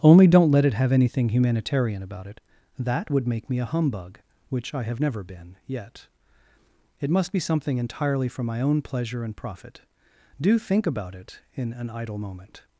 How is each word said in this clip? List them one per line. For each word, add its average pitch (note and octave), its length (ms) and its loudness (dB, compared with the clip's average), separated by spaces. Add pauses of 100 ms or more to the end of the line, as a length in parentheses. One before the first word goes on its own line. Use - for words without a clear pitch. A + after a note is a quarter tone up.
Only E3+ 220 10
don't E3+ 260 6
let C#3+ 140 4
it C3+ 80 2
have B2 180 0
anything B2+ 380 2
humanitarian A#2 720 0
about F#2+ 240 -12
it. G2+ 160 -16 (380)
That B2 320 -4
would C3+ 180 0
make A#2 220 -4
me B2 100 -2
a B2 60 -2
humbug, A2+ 540 -4 (300)
which B2 240 -6
I C3+ 100 -6
have A#2 180 -6
never A#2 220 -2
been F2+ 340 -16 (100)
yet. A#2 400 -12 (920)
It C#3+ 100 -2
must F3+ 220 0
be F#3+ 100 -2
something D3+ 380 -2
entirely C3 500 -2
for - 140 -8
my A#2 180 -4
own D3 220 0
pleasure B2 420 -6
and A2 120 -8
profit. - 440 -14 (600)
Do G#3 180 2
think G#3 280 0
about G2+ 280 -4
it - 260 -18 (140)
in A#2+ 180 -6
an A#2+ 160 -8
idle A2 300 -8
moment." F#2+ 440 -12 (180)